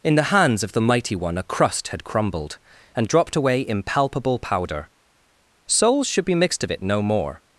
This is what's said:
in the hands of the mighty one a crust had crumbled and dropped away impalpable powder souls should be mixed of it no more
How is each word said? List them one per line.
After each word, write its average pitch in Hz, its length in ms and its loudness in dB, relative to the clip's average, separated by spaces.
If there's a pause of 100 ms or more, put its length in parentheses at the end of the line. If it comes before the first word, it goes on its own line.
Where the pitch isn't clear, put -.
in 156 120 2
the 151 80 4
hands 139 400 2
of 101 80 -6
the 113 100 0
mighty 120 340 0
one 85 220 -4
a 92 60 -4
crust - 460 -2
had 98 140 -10
crumbled 87 540 -2 (380)
and 117 100 0
dropped 160 300 2
away 131 320 0
impalpable 127 720 0
powder 87 520 -4 (760)
souls 254 420 2
should - 160 0
be 185 100 0
mixed 170 300 0
of 90 80 -4
it - 100 -4
no 101 200 0
more 101 400 -2 (160)